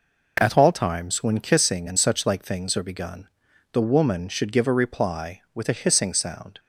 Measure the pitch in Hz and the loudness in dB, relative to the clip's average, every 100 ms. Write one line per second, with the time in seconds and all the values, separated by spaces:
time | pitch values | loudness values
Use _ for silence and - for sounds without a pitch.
0 | _ _ _ - 107 - 139 - 95 85 | _ _ _ 0 4 6 6 6 -2 -2
1 | 87 - 117 107 - 165 - 92 85 90 | -6 -4 0 -2 2 2 2 -2 -4 0
2 | - 110 - 95 - 92 92 104 92 90 | 0 0 -2 -4 -4 -6 -4 -4 -6 -8
3 | 90 90 - _ _ _ _ 123 113 143 | -10 -12 -18 _ _ _ _ -2 2 4
4 | 147 87 92 - 104 117 120 127 123 - | 2 0 -4 -4 0 0 2 0 0 0
5 | 101 80 82 87 _ 113 110 120 180 - | -2 -2 -8 -12 _ -6 -4 -2 0 0
6 | 98 - 92 82 95 - | 0 -4 -4 -10 -16 -20